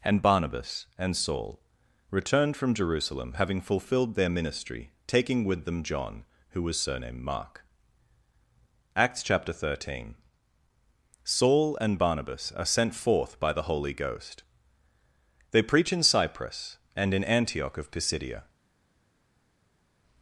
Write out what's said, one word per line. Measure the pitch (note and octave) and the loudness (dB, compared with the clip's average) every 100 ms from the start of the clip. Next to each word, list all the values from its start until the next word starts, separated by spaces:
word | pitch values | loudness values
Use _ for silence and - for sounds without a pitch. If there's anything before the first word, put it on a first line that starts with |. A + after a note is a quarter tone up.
And | - G2+ | 2 4
Barnabas | G2+ G2 D2 B1 - - - - | 6 4 2 -4 -8 -12 -14 -4
and | F#2 | -2
Saul, | F2 - C#2 G#1 - _ _ _ _ _ | -2 -2 -4 -4 -12 _ _ _ _ _
returned | G2 - C#3 D3 C#3+ | -4 2 2 2 0
from | C3 | 0
Jerusalem, | G#2+ F2 D#2 - C2+ B1 C#2+ | 2 2 0 -2 -6 -8 -2
having | F#2 F#2+ | 0 0
fulfilled | - G2 - B2+ B2 | 0 -2 2 0 0
their | G2+ F2+ | 2 2
ministry, | F2 D#2+ - - A#1 A#1 _ | 2 -2 -6 -10 -12 -14 _
taking | - B2 B2+ B2+ | 0 2 2 0
with | G2+ F2+ | 0 -2
them | D#2+ E2+ | -2 -4
John | D#2 D2 A#1 G#1+ - _ _ | -2 -4 -6 -12 -18 _ _
who | F#2 | -4
was | E2+ D#2 | -2 -2
surnamed | - B1+ A#1+ B1 | -4 -4 -6 -8
Mark. | C2 A#1+ - - _ _ _ _ _ _ _ _ _ _ _ _ _ | -6 -6 -8 -18 _ _ _ _ _ _ _ _ _ _ _ _ _
Acts | F#2+ B2 - | 2 2 0
Chapter | - F#2+ E2 | 0 0 0
thirteen | E2 D2+ C#2+ - C2 A1 A1 _ _ _ _ _ _ _ _ _ _ | -4 -4 -4 -6 -10 -10 -16 _ _ _ _ _ _ _ _ _ _
Saul | - - B2+ C#3+ D#3 - | -4 4 6 6 4 2
and | A2 F#2+ | 0 4
Barnabas | F2 D#2 C2+ B1+ - | 2 2 -4 -8 -8
are | - | -4
sent | E2+ - A#2 | 0 2 0
forth | - - F#2+ - - | 0 2 2 2 -2
by | D2+ | -2
the | D#2 | -2
Holy | D2+ D2+ C#2+ | -2 -2 -2
Ghost. | C#2 C#2 A1+ - - _ _ _ _ _ _ _ _ _ _ _ | -4 -6 -6 -12 -20 _ _ _ _ _ _ _ _ _ _ _
They | A2+ | 2
preach | A2 D3+ F3 | 6 4 4
in | F3 | 2
Cyprus | D#3 A2+ E2 - A#1+ - - - _ | 4 4 2 -4 -10 -10 -14 -16 _
and | - G2 | -2 2
in | G2 | 2
Antioch | - A#2 A#2 - C2+ - | 2 2 2 -2 -4 -6
of | D2+ | -8
Pisidia. | E2+ - D2+ C2 A1+ - _ _ _ _ _ _ _ _ _ _ _ _ _ _ _ _ _ | -4 -2 -2 -6 -10 -14 _ _ _ _ _ _ _ _ _ _ _ _ _ _ _ _ _